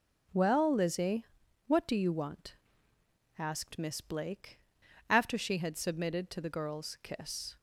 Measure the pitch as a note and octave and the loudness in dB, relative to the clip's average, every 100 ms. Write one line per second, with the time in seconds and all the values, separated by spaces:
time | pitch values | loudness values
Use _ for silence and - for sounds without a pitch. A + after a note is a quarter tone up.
0 | _ _ _ F#3 F#3+ C4+ D#4 B3 F3 F3 | _ _ _ 2 4 6 4 4 2 2
1 | F3 A3+ - _ _ _ - D#4+ - A3 | 0 -2 -6 _ _ _ 2 2 4 0
2 | F3+ D#3+ D3 - - - _ _ _ _ | 2 0 -4 -8 -16 -20 _ _ _ _
3 | _ _ _ - D#3 D#3 - - D#3+ - | _ _ _ -6 -4 -4 -8 -6 -4 -6
4 | - D#3 D#3+ G3 - - _ _ - - | -4 -4 -4 -8 -12 -20 _ _ -20 -20
5 | _ A3+ A#3 A3+ - F#3 E3 D#3 - E3 | _ 4 4 -4 -2 -2 -2 -2 -4 -2
6 | E3+ E3+ F#3 - D#3+ D#3+ D3+ D3+ - - | -2 -2 -4 -6 -6 -4 -6 -6 -10 -12
7 | - - D#3 - - - | -10 -10 -8 -8 -10 -12